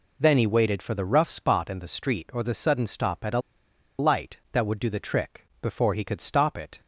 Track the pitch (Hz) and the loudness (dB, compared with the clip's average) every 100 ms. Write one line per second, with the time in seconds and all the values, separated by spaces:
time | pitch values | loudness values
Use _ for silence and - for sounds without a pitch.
0 | _ _ 151 139 110 113 110 101 - 101 | _ _ 4 6 4 4 2 0 -4 -4
1 | 95 135 165 - - 98 85 95 82 - | 2 2 2 -2 0 0 0 -8 -8 -6
2 | - 104 - 123 113 113 160 131 117 - | -2 -4 -4 -4 -2 0 0 0 -2 -2
3 | 107 85 107 117 - _ _ _ _ - | -2 -2 -2 -2 -4 _ _ _ _ 0
4 | 151 117 67 - _ 123 107 104 120 101 | 0 0 -4 -20 _ -2 0 -2 -2 -4
5 | - 127 - - _ _ 113 - 117 98 | -2 -2 -2 -12 _ _ -8 0 0 0
6 | 101 107 - 139 151 - 78 - | -4 -4 0 0 0 -2 -14 -16